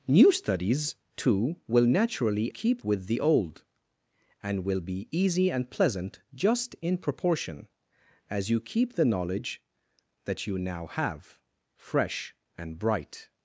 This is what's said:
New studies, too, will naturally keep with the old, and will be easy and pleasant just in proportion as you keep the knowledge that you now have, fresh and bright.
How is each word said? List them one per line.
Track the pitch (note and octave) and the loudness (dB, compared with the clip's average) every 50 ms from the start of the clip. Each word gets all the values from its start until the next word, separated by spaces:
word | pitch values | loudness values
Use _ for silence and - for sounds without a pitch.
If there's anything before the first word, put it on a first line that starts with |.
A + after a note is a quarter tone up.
| _ | _
New | - C3+ F3+ C4 G4+ | 4 8 8 8 8
studies, | - - - - G2 E2 F2+ G2 B2 D3+ D3+ - - _ _ _ _ | 6 4 0 -2 0 0 2 0 0 0 -2 -8 -10 _ _ _ _
too, | - - C3+ G#2 F#2+ A2 D3 F3 - _ | -2 2 2 2 4 2 -2 -4 -6 _
will | - A2+ A#2+ A#2+ | 2 4 4 6
naturally | A#2+ C3 F#3 A3+ A3+ - - B2 G#2+ G#2 G#2 A2 - | 6 4 2 2 0 -2 -2 0 0 0 0 -2 -2
keep | - - - A3+ B3+ - - | -4 -2 -2 -2 -2 0 0
with | G#2 G#2 G2 F#2 | -2 -2 -2 0
the | F#2 A2+ - | -4 -2 0
old, | - D#3 D#3+ B2 F#2 D#2+ - - _ _ _ _ _ _ _ _ _ _ _ _ _ _ _ _ | 2 4 4 4 2 0 -8 -16 _ _ _ _ _ _ _ _ _ _ _ _ _ _ _ _
and | - G2+ G2+ G2 F2+ | -6 -4 -4 -2 0
will | G2 F#2+ F#2+ | 0 -2 -2
be | E2+ F2 F#2 F#2 - _ | -2 -4 -6 -6 -6 _
easy | - F3 F#3+ F#3+ E3+ F3+ F#3 F#3 | -2 0 0 2 2 2 0 0
and | C3+ B2+ B2+ - | 0 -2 -4 -6
pleasant | - - G3 C#3 G2 F#2 F2 G#2 - - _ _ - | -2 0 0 0 0 -2 -6 -8 -10 -14 _ _ -8
just | B2 E3 G#3 A#3+ A#3+ - - - _ | -2 0 0 0 0 -4 -10 -12 _
in | - E3+ F#3 F3+ | -2 -2 -2 -2
proportion | - - C3 - - F3+ E3+ - - - D#2 C#2+ - _ _ _ _ _ _ _ _ _ _ _ _ _ | -2 -4 -4 -2 0 0 0 0 -4 -10 -10 -12 -14 _ _ _ _ _ _ _ _ _ _ _ _ _
as | G#2 G#2 G2 G2+ | -4 -4 0 0
you | A#2 A2+ | 0 0
keep | - - - A3 B3 A#3+ - | 0 -2 -2 -2 -2 0 0
the | - D#3 | 0 2
knowledge | B2 G#2+ F#2 F2+ E2+ F#2 G#2 B2+ - - - _ _ _ _ _ _ _ _ _ _ _ _ _ | 2 2 0 0 -2 -4 -4 -6 -8 -12 -12 _ _ _ _ _ _ _ _ _ _ _ _ _
that | - F#2+ - - | -6 -6 -4 -4
you | G#2+ G2 F#2 | -4 -4 -4
now | F#2 F#2 F2+ E2+ E2+ E2 | -4 -4 -6 -6 -8 -8
have, | - - D#3 A2+ D#2+ D2+ - - - _ _ _ _ _ _ _ _ | -6 -4 -4 -4 -6 -8 -14 -20 -20 _ _ _ _ _ _ _ _
fresh | _ - - - D3 A2 F#2 - - - - _ _ _ _ _ - | _ -14 -2 0 0 0 0 -4 -8 -10 -12 _ _ _ _ _ -12
and | E2 E2 D#2+ E2 | -10 -10 -8 -2
bright. | G#2+ A2 G#2+ F2+ C#2+ _ - - - _ _ _ | 0 0 0 0 -4 _ -18 -20 -20 _ _ _